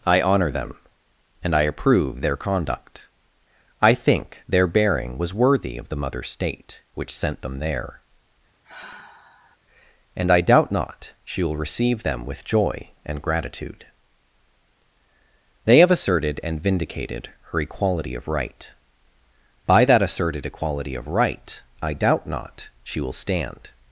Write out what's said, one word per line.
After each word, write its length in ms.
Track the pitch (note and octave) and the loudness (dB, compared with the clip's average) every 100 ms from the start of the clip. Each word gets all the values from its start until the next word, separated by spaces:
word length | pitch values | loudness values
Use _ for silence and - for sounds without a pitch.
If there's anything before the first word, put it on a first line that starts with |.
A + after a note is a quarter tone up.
I 140 | - F2+ | 4 2
honor 300 | E2 G2 E2 | 4 2 2
them, 280 | C2+ A1 - _ _ _ _ _ _ | -2 -8 -12 _ _ _ _ _ _
and 120 | F2 | 0
I 60 | D#2 | 2
approve 580 | D2+ - C3+ A2 C#2 A#1+ | 2 0 4 4 2 -2
their 160 | D2+ C#2 | -2 -2
conduct. 680 | G2+ F#2+ D2 - _ - - _ _ _ _ _ _ _ | -2 -2 -2 -6 _ -20 -20 _ _ _ _ _ _ _
I 120 | A2 | 4
think 480 | B2 - G2 - - - | 4 2 0 -2 -18 0
their 200 | F#2 F#2 | 2 4
bearing 520 | G#2+ G#2+ C#2+ A#1+ B1+ | 2 2 0 -4 -6
was 180 | E2+ | -4
worthy 420 | G2 B2+ C3+ - A#1 | 2 2 2 -2 -8
of 120 | - | -8
the 80 | C#2+ | -6
mother 260 | C#2 B1 | -4 -6
State 600 | - - F2 - - - _ | -8 -4 -4 -4 -14 -18 _
which 200 | - D2 | -10 -6
sent 280 | - D#2 C#2+ | -2 -2 -4
them 160 | C2+ C2+ | -8 -6
there; 420 | D#2 C2 - - _ _ _ _ _ _ _ - - - - - - _ _ _ _ _ _ _ _ - | -4 -4 -8 -16 _ _ _ _ _ _ _ -20 -18 -20 -20 -20 -20 _ _ _ _ _ _ _ _ -6
and 140 | F2+ | 2
I 120 | F2+ | 4
doubt 280 | F2 B2+ - | 6 4 4
not 440 | G2 - - - _ | -2 -4 -10 -20 _
she 180 | - - | -10 -4
will 140 | E2 D2+ | -2 -2
receive 480 | D#2 - A#2+ A2+ | -2 0 0 0
them 200 | - B1 | -2 -4
with 200 | A#1+ - | -6 -10
joy 480 | - A2 F2 - - _ | 0 0 2 -2 -12 _
and 180 | - D2 | -8 -6
gratitude. 640 | D#2+ D#2+ C#2+ - - - - _ _ _ _ _ _ _ _ _ _ _ _ _ _ _ _ _ | -2 -2 -4 -8 -10 -12 -20 _ _ _ _ _ _ _ _ _ _ _ _ _ _ _ _ _
They 160 | A2 B2+ | 6 8
have 100 | F3 | 8
asserted 500 | F3+ - F2 D2+ C#2+ | 4 2 2 0 -4
and 160 | E2 D#2+ | -6 -2
vindicated 680 | F#2 F#2 E2 - A#1+ A#1 - _ - | 0 0 -2 -6 -8 -8 -12 _ -6
her 100 | E2 | -4
equality 540 | D2 - G2 F2 D#2 | -4 -2 -2 -2 -4
of 140 | A#1+ - | -8 -4
right. 440 | D2+ A#1 - - _ _ _ _ _ _ _ _ _ - | -4 -4 -10 -18 _ _ _ _ _ _ _ _ _ 4
By 180 | F#2+ B2+ | 6 6
that 180 | A#2+ | 4
asserted 420 | F#2 - E2+ D2 C#2+ | 4 0 -2 -2 -8
equality 480 | - D#2+ D2 C2+ | -6 -4 -4 -6
of 140 | B1+ C2 | -8 -4
right 540 | F#2 A#2 - - - _ _ | 0 0 -2 -14 -18 _ _
I 120 | D#2 | -6
doubt 340 | D2 A2 B2+ - | 0 0 0 -2
not 420 | C#2+ G#1 - - _ | -8 -10 -18 -20 _
she 160 | - D#2 | -10 -6
will 120 | C2 | -4
stand. 600 | - - F2+ B1 G1+ - _ _ | -4 -2 -2 -4 -10 -20 _ _